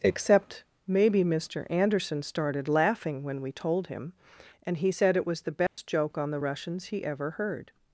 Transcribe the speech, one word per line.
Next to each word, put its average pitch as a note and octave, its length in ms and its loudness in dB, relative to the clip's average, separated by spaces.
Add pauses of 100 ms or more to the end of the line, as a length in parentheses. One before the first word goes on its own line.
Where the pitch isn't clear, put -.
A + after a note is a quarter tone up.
Except - 600 4 (240)
maybe G3 380 4
Mister D#3+ 440 -2
Anderson F3+ 520 0
started C#3+ 480 -2
laughing D#3 520 2
when C#3 200 -6
we C3+ 100 -6
told F3 360 -2
him, B2+ 260 -10 (500)
and F3+ 140 -4
he F#3 140 0
said F#3 280 2
it F3+ 80 2
was E3+ 160 -4
the E3 100 -4
best - 360 -4
joke D3+ 320 -2
on D3 100 -2
the D3 120 -4
Russians D3 480 -6
he G3+ 180 -6
ever D3 260 -4
heard. G3+ 400 -6 (220)